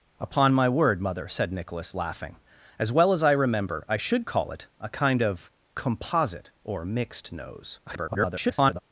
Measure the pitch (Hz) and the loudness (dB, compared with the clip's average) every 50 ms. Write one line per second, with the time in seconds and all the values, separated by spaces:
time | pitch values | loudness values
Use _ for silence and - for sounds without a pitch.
0 | _ _ _ _ 131 - - 147 135 135 135 131 131 127 123 151 160 127 104 87 | _ _ _ _ -12 -4 2 4 4 6 6 6 4 4 4 4 4 4 4 2
1 | 98 95 90 90 76 95 - - 110 85 92 92 82 - 87 85 85 - - 92 | 0 -4 -4 -4 -6 -6 -2 -2 -2 -2 -2 -6 -6 -6 -8 -6 -6 -6 -4 -4
2 | 87 82 80 - - 73 - - _ _ _ - - - - - 117 110 120 156 | -4 -4 -6 -8 -12 -12 -12 -18 _ _ _ -20 -20 -20 -6 -4 -2 0 4 4
3 | 170 196 190 160 156 151 143 139 139 123 117 107 101 87 82 78 - - 110 107 | 4 4 4 4 4 4 4 4 4 2 2 0 0 -2 -4 -8 -2 -2 -2 -2
4 | - - - 247 233 - - 110 76 76 - - - _ _ _ - 110 - - | 0 0 0 0 0 0 -2 -2 0 -2 -8 -12 -14 _ _ _ -12 -10 -4 0
5 | 143 135 131 120 117 104 95 87 - - _ _ _ _ _ - - 131 113 104 | 2 2 4 4 2 2 0 -2 -10 -20 _ _ _ _ _ -4 -2 -2 -2 -2
6 | - - - 165 156 107 87 76 - - _ _ _ - 104 85 82 92 110 123 | -4 0 0 2 2 0 -2 -8 -14 -18 _ _ _ -6 -6 -4 -4 -4 -4 -4
7 | 120 - - - - - - 78 64 64 - - - - - - _ - - - | -4 -4 -8 -12 -10 -10 -12 -10 -10 -12 -14 -14 -14 -14 -16 -16 _ -14 -8 -8
8 | 82 80 - - 95 90 90 87 - 247 - - 139 135 - 87 _ _ | -6 -4 -2 -2 -2 -2 -2 -2 -2 -2 2 4 2 2 2 -2 _ _